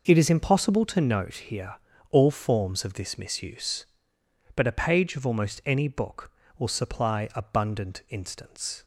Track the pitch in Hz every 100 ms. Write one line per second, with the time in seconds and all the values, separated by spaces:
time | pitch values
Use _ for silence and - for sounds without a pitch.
0 | - 165 156 165 - 196 - 208 220 -
1 | 135 104 92 - - 104 92 - _ _
2 | _ 143 139 - - 113 95 95 98 92
3 | 95 - - - 95 - - - - _
4 | _ _ _ _ _ - 123 - - 175
5 | 185 143 131 110 104 - - 135 147 131
6 | 107 - - _ _ - 127 - 123 -
7 | 117 107 110 123 - 113 107 104 95 92
8 | _ 104 90 - - - - -